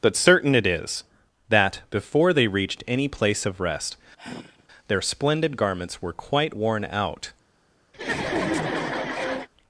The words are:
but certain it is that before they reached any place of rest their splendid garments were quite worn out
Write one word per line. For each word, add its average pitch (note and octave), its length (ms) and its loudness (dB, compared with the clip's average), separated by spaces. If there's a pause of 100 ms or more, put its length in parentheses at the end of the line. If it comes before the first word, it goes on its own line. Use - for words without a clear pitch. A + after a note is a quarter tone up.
but A2+ 140 4
certain E3 400 6
it A2 100 2
is - 380 -2 (460)
that G#2 320 4 (100)
before D#3+ 420 2
they C3 140 4
reached G2 400 -2
any C3 200 -2
place G#2 380 0
of F#2 140 -4
rest E2+ 380 -4 (880)
their G2 140 2
splendid D3+ 560 0
garments F#2 440 -2
were E2+ 120 -6
quite D3 420 -2
worn A2 320 -2
out - 480 -4 (2250)